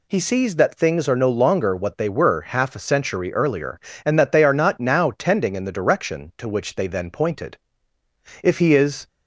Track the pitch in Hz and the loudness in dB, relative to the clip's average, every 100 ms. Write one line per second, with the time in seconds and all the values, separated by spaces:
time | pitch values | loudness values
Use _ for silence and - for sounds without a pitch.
0 | _ 196 - 247 254 160 139 - 165 165 | _ -4 0 0 0 2 0 2 0 2
1 | 147 127 131 120 131 190 107 92 101 - | 0 2 2 2 2 2 0 -2 -4 -4
2 | 107 104 160 82 - 127 131 101 - 143 | -4 2 0 0 -4 -4 -4 -6 -2 -2
3 | 139 95 90 - 143 95 65 - - - | 0 -6 -4 -2 -2 -4 -8 -12 -18 -6
4 | 160 156 135 156 147 139 170 - 123 151 | 0 2 4 4 4 4 0 0 0 0
5 | 160 - - 208 113 95 95 90 98 196 | 0 -2 -2 0 -2 -4 -6 -2 0 0
6 | - 76 73 - 117 104 - - 95 90 | -2 -10 -12 -12 -6 -6 -6 -6 -4 -4
7 | 87 - 165 160 69 - _ _ _ _ | -8 -4 -4 -4 -12 -14 _ _ _ _
8 | _ _ - - 175 - 170 143 143 143 | _ _ -20 -2 0 2 4 6 4 -2
9 | - _ | -18 _